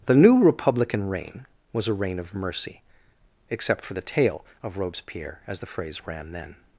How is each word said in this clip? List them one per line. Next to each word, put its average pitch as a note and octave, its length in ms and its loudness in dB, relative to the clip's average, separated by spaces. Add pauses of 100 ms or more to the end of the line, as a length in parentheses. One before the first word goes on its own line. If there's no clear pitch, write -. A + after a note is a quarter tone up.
The B2+ 80 6
new A3 240 10
republican A#2+ 680 2
reign F#2+ 360 -8 (280)
was A2+ 140 -2
a A2+ 60 0
reign F#2+ 240 -4
of F2+ 160 -10
mercy, F#2 480 -6 (680)
except - 340 -2
for - 80 -12
the F#2 80 -6
tail A#2 420 0 (200)
of F#2+ 140 -10
Robespierre, F2 720 -8
as G2 120 -10
the - 80 -10
phrase - 420 -10
ran D#2+ 240 -12
then. E2 240 -14 (220)